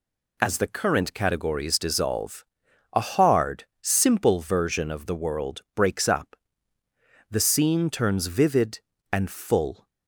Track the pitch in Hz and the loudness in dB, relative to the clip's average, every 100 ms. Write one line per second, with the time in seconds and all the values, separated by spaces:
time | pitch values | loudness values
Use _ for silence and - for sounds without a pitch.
0 | _ _ _ _ 117 - 104 - 208 139 | _ _ _ _ -4 -2 -4 -2 0 2
1 | 92 - 98 85 82 73 76 - 82 78 | 0 -2 -2 -2 -4 -4 -2 -2 -2 -2
2 | 71 58 55 - _ _ _ _ _ - | -2 -4 -8 -14 _ _ _ _ _ -6
3 | - - 185 98 69 71 - _ - - | -2 4 6 6 2 -6 -16 _ -2 2
4 | 269 220 131 90 82 92 85 - 78 76 | 4 4 4 2 0 0 0 -2 -4 -6
5 | 78 85 82 76 69 - _ - 98 - | -6 -4 -4 -4 -6 -10 _ 0 0 2
6 | - 73 - - _ _ _ _ _ _ | -2 -2 -4 -20 _ _ _ _ _ _
7 | _ _ _ 107 - - 151 165 165 - | _ _ _ -2 0 2 2 2 0 0
8 | 113 95 90 92 151 135 110 - _ _ | 0 0 -2 2 2 2 0 -4 _ _
9 | _ 98 95 - - 101 73 - _ _ | _ -4 -4 -8 0 0 0 -8 _ _